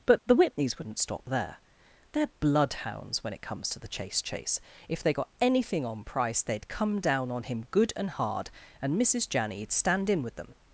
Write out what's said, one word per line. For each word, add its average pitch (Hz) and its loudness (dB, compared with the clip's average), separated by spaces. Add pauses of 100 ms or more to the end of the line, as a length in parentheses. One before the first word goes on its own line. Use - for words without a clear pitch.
But - 8
the 247 10
Whitneys 240 4
wouldn't 110 -8
stop - -4
there, 123 -2 (560)
they're 302 0 (100)
bloodhounds 123 0
when 107 -6
it - -14
comes - -6
to - -8
the - -12
chase - -6
chase. - -6 (280)
If - -4
they 156 4
got - -2 (120)
anything 240 2
on 110 -6
Price 117 -2
they'd 107 -4
come 208 -2
down 135 2
on 123 -4
him 120 -4
good 220 4
and 196 -4
hard 104 -2 (320)
and 139 0
Missus 240 2
Janney'd 107 -2
stand 190 0
in 180 2
with 117 -6
them." - -12 (180)